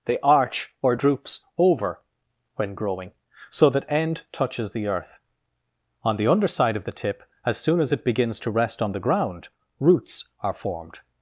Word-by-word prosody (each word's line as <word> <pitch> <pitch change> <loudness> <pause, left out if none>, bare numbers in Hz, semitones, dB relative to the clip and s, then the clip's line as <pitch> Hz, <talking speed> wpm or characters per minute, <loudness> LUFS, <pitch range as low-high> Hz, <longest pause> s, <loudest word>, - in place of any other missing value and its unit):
They - - 0
arch - - +3
or 125 -2 +3
droops 140 +2 +1
over, 175 0 +2 0.5
when 100 -2 -4
growing, 95 -3 -5 0.4
so 150 - +6
that 140 0 -1
end 160 +2 -1
touches 120 -7 -3
the 105 -3 -5
earth. 100 - -5 0.8
On 110 -1 +1
the 105 +1 0
underside 175 - +3
of 105 - -5
the - - -7
tip, - - -5 0.2
as - - +1
soon 165 +2 +2
as 150 -3 +1
it 145 - -1
begins 120 -2 +1
to 115 - -4
rest 115 +1 0
on 105 -3 0
the 100 - -5
ground, 90 -1 -1 0.3
roots - - +3
are - - -2
formed. 85 +1 -8
115 Hz, 170 wpm, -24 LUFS, 105-145 Hz, 0.8 s, so